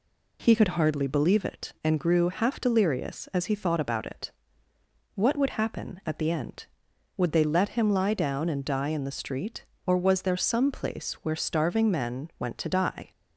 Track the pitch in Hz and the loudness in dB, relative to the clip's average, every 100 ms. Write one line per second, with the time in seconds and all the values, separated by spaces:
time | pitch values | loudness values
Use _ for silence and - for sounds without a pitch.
0 | _ _ _ _ - 226 196 165 156 143 | _ _ _ _ 4 6 4 4 2 2
1 | 139 143 151 208 - - - - 156 156 | 0 2 2 2 0 -8 -16 -4 0 0
2 | 165 175 175 - 233 - 254 226 185 127 | 2 2 2 0 -2 0 0 2 2 0
3 | 67 - - 180 - 208 185 165 131 113 | -4 -10 -4 -4 -2 -2 0 0 -2 -4
4 | - - - _ _ _ _ _ _ _ | -6 -10 -14 _ _ _ _ _ _ _
5 | _ - 220 294 269 - 220 - - - | _ 0 0 2 -2 0 -2 -4 -8 -6
6 | - 151 156 165 - - - _ _ _ | -6 -2 -2 -2 -4 -10 -20 _ _ _
7 | _ - 175 160 151 160 202 - 214 196 | _ -2 2 4 4 2 2 0 2 2
8 | 196 214 147 139 170 139 139 135 143 156 | 0 0 0 0 -2 -2 -2 -2 -2 -2
9 | 139 - - 131 202 - - _ - 180 | -4 -8 -6 -6 -6 -10 -18 _ 0 2
10 | 180 190 190 180 - 233 277 - - - | 4 2 0 0 0 0 0 0 -6 -6
11 | - - 160 156 - 156 160 214 220 165 | -10 -8 -4 -4 -2 0 2 2 2 2
12 | 120 127 156 _ 123 - - 185 180 - | -2 -4 -10 _ -6 -4 -2 0 0 -4
13 | - _ _ | -14 _ _